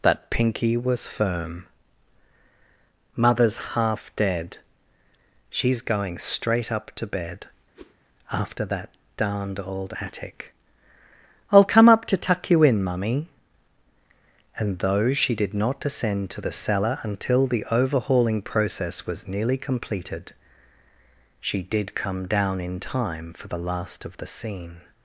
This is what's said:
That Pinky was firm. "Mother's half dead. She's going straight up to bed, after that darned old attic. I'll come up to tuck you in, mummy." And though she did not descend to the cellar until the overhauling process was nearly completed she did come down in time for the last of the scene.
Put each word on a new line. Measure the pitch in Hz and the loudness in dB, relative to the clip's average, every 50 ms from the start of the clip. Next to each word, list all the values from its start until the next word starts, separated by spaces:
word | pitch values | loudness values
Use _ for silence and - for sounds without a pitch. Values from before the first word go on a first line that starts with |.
That | - 95 80 - _ _ | 4 4 2 2 _ _
Pinky | - - 117 113 107 - 120 113 117 | 0 0 0 0 0 0 0 0 0
was | 120 123 127 123 117 - | 0 0 -2 0 0 -2
firm. | - - - 107 95 90 85 82 82 82 87 90 _ _ _ _ _ _ _ _ _ _ _ _ _ _ _ _ _ _ _ _ _ _ _ _ _ _ _ _ _ _ | -6 -2 0 0 0 0 -2 -4 -6 -8 -12 -14 _ _ _ _ _ _ _ _ _ _ _ _ _ _ _ _ _ _ _ _ _ _ _ _ _ _ _ _ _ _
"Mother's | - 117 120 117 113 120 110 - - - - - | 2 4 4 6 6 4 2 2 -2 -6 -4 -2
half | 120 113 113 110 - - - _ | 0 0 0 0 -4 -6 -12 _
dead. | - 107 98 92 85 82 87 - - _ _ _ _ _ _ _ _ _ _ _ _ _ _ _ _ _ _ | -2 0 0 0 -2 -6 -8 -14 -20 _ _ _ _ _ _ _ _ _ _ _ _ _ _ _ _ _ _
She's | - - - 127 131 117 | -8 -2 0 0 0 0
going | - - 110 101 101 92 87 | 0 -2 -2 0 0 -4 -6
straight | - - - - - - 117 113 120 117 - | -6 -4 -4 -4 -2 -2 0 0 0 0 -2
up | 113 107 - - _ | -4 -4 -6 -8 _
to | - 139 | -10 -8
bed, | 104 - 92 85 85 87 95 - - _ _ _ _ _ - - _ _ _ _ _ _ _ _ - | -6 -6 -6 -6 -8 -10 -14 -18 -20 _ _ _ _ _ -20 -20 _ _ _ _ _ _ _ _ -6
after | - 107 104 - - - 110 | -4 -4 -4 -4 -4 -8 -4
that | 95 101 90 - - _ _ _ _ _ | -4 -4 -6 -6 -12 _ _ _ _ _
darned | - 110 101 101 101 101 101 98 98 | -4 -2 -2 -2 -2 -4 -4 -6 -6
old | 95 95 95 95 98 95 - - | -6 -6 -6 -6 -6 -8 -8 -8
attic. | 98 95 - - - 95 _ _ - - _ _ _ _ _ _ _ _ _ _ - - - _ _ _ _ _ _ _ | -8 -10 -10 -12 -12 -12 _ _ -20 -20 _ _ _ _ _ _ _ _ _ _ -20 -20 -20 _ _ _ _ _ _ _
I'll | 208 202 196 | 8 8 8
come | - - 220 226 233 | 10 8 10 10 10
up | 226 220 - | 10 8 4
to | - 202 | -2 -2
tuck | 180 - - 180 - - - | -2 2 0 0 0 2 2
you | 175 160 | 6 6
in, | 156 139 117 101 | 8 6 6 4
mummy." | 95 90 90 90 95 107 120 143 160 - _ _ _ _ _ _ _ _ _ _ _ _ _ _ _ _ _ _ _ _ _ _ _ _ _ - | 2 0 -2 -2 -2 0 0 -2 -2 -6 _ _ _ _ _ _ _ _ _ _ _ _ _ _ _ _ _ _ _ _ _ _ _ _ _ -2
And | 110 101 95 90 | -2 -2 0 0
though | - 95 98 101 110 123 | 0 2 2 4 2 2
she | 139 - - - 117 | 2 0 0 -2 0
did | 107 104 95 - | 0 0 -2 0
not | 104 104 120 135 - | 0 0 0 -2 -2
descend | - 143 - - - 107 101 98 98 92 | -4 -4 -2 0 0 0 0 -2 -4 -4
to | - - | -8 -6
the | 98 - | -6 -4
cellar | - - - - 104 98 101 113 131 - | -2 -2 0 2 2 2 2 0 -2 -4
until | - 107 104 - - - 123 131 135 | -4 -6 -4 -4 0 2 2 2 2
the | 123 127 110 - - | 2 0 -2 0 0
overhauling | 113 120 131 131 147 131 - - 131 127 120 113 110 107 | 2 2 2 2 0 -2 0 2 2 4 4 2 0 -2
process | 101 - - 110 107 101 - - 95 85 - - - | -4 -2 0 0 0 0 0 -2 -4 -4 -4 -6 -6
was | - 87 - - - | -6 -8 -6 -6 -6
nearly | 95 101 110 117 131 131 | -4 -2 0 0 -2 -2
completed | - - 131 120 - - 110 95 85 - 82 80 - - - _ _ _ _ _ _ _ _ _ _ _ _ _ _ _ _ _ _ _ _ _ - | -2 -4 -4 -4 -4 -6 -6 -6 -6 -8 -10 -10 -10 -14 -20 _ _ _ _ _ _ _ _ _ _ _ _ _ _ _ _ _ _ _ _ _ -8
she | - - 98 | -4 -4 -4
did | 87 - - 107 101 - - | -4 -2 -2 -2 -2 -4 -6
come | - - 101 92 92 92 | -6 -4 -4 -4 -4 -4
down | 92 107 104 101 98 95 92 | -2 0 0 0 0 -2 -4
in | 90 90 90 92 | -4 -6 -6 -6
time | - - - 135 117 92 80 80 82 85 | -8 -6 -4 -2 -2 -2 -4 -6 -10 -12
for | 85 - - | -14 -14 -10
the | 101 - | -8 -6
last | 85 85 87 90 90 87 - - - - | -6 -4 -4 -4 -4 -4 -6 -8 -8 -10
of | 95 - | -12 -10
the | - - | -8 -8
scene. | - - - - 110 101 92 87 85 85 85 - - _ _ | -6 -6 -6 -6 -8 -8 -8 -10 -12 -14 -18 -20 -20 _ _